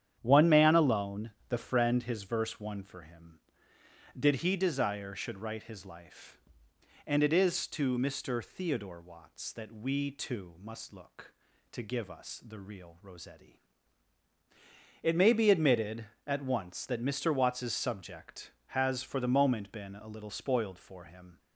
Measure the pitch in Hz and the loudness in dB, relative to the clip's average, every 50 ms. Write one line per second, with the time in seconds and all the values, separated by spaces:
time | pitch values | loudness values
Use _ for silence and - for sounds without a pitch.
0 | _ _ _ _ - 113 135 147 160 170 156 151 151 156 160 170 160 135 113 101 | _ _ _ _ 4 6 8 8 10 8 8 8 8 8 6 6 6 4 4 2
1 | 101 101 101 101 110 113 - _ _ _ 123 117 - - 131 120 120 120 120 123 | 0 -2 -4 -6 -6 -8 -10 _ _ _ -6 -6 -4 0 2 4 4 4 2 2
2 | 120 127 117 107 101 98 117 113 113 - - - 104 107 104 101 92 - - 90 | 0 -2 -4 -4 -4 -4 -2 -2 -2 -2 -4 -8 -8 -6 -6 -6 -8 -10 -14 -16
3 | 80 78 85 82 82 82 80 _ _ _ _ _ _ _ _ _ _ - - - | -14 -16 -18 -20 -20 -20 -20 _ _ _ _ _ _ _ _ _ _ -20 -20 -20
4 | - - - 131 131 143 135 127 - 180 196 170 190 180 139 131 120 104 104 104 | -20 -18 -10 2 4 4 4 4 0 0 2 2 0 0 2 2 0 0 0 -4
5 | 101 98 98 - - - 110 95 107 110 110 110 - - 110 98 92 95 85 87 | -6 -8 -8 -8 -8 -8 -6 -6 -6 -6 -6 -8 -8 -12 -12 -12 -12 -14 -14 -14
6 | 87 82 - - - - - _ _ _ - _ - _ _ _ _ _ _ - | -16 -20 -20 -20 -20 -20 -20 _ _ _ -20 _ -20 _ _ _ _ _ _ -20
7 | - - 143 147 147 147 156 180 190 180 151 - - - - - 143 131 127 123 | -6 -2 2 2 4 4 4 4 4 2 0 -2 -8 -8 -4 -2 0 0 2 0
8 | 127 139 131 - - - 123 120 113 - - - 185 175 143 107 101 95 87 85 | 0 -2 -4 -6 -6 -4 -4 -4 -4 -8 -10 -6 -4 -2 -2 -4 -4 -8 -12 -14
9 | 85 90 85 82 82 - _ - - - - 117 110 - - 107 110 135 139 139 | -14 -16 -18 -18 -18 -20 _ -12 -12 -10 -10 -10 -12 -12 -12 -8 -4 -2 -2 -2
10 | 143 143 139 - - - 127 104 92 87 85 85 95 110 113 - - - 104 92 | -2 -4 -6 -8 -6 -6 -6 -6 -6 -10 -14 -14 -12 -12 -12 -12 -14 -14 -14 -16
11 | 85 - _ - - - _ _ _ _ _ _ _ _ - 131 113 101 127 120 | -16 -18 _ -20 -20 -20 _ _ _ _ _ _ _ _ -10 -10 -6 -4 -4 -4
12 | 107 90 82 80 - - - - - 107 107 104 98 98 104 92 90 85 85 87 | -4 -6 -12 -14 -12 -14 -14 -14 -14 -14 -12 -12 -10 -12 -12 -12 -14 -16 -18 -18
13 | 101 98 90 85 - 90 82 82 - - _ _ _ _ _ _ _ _ _ _ | -16 -16 -14 -14 -14 -16 -16 -18 -20 -20 _ _ _ _ _ _ _ _ _ _
14 | _ _ _ _ _ _ _ _ _ _ _ - - - - - - - _ _ | _ _ _ _ _ _ _ _ _ _ _ -20 -20 -20 -20 -20 -20 -20 _ _
15 | - 165 165 170 185 220 233 208 226 208 196 160 156 139 123 113 107 104 110 113 | -2 0 4 6 6 6 6 6 6 6 6 6 6 4 6 4 2 -2 -4 -8
16 | 107 - _ _ _ - 143 139 143 131 127 110 90 90 - - - - 127 117 | -10 -12 _ _ _ -4 -4 -2 0 -2 -2 -2 -4 -6 -12 -12 -4 -4 -4 -2
17 | 120 135 135 - - 170 147 135 127 123 127 - 127 120 - - - 131 113 98 | -2 -2 -2 0 0 0 2 4 2 2 2 -2 -6 -6 -6 -4 -4 -4 -4 -6
18 | 87 - 90 80 - - _ - - - _ _ _ _ - 131 131 131 131 127 | -10 -14 -14 -14 -16 -16 _ -16 -18 -18 _ _ _ _ -2 0 0 0 0 -4
19 | - - - 131 123 123 127 139 139 135 123 110 101 - - 107 101 98 98 104 | -6 -4 -4 -2 0 4 4 4 6 4 2 0 -4 -8 -10 -10 -10 -10 -10 -12
20 | 110 110 107 110 104 107 - - - - 127 120 110 98 92 90 - - 95 90 | -12 -12 -10 -10 -10 -10 -10 -8 -2 0 0 0 0 -2 -6 -12 -18 -16 -16 -16
21 | 85 76 90 92 90 90 90 87 _ _ _ | -14 -16 -16 -18 -18 -18 -20 _ _ _ _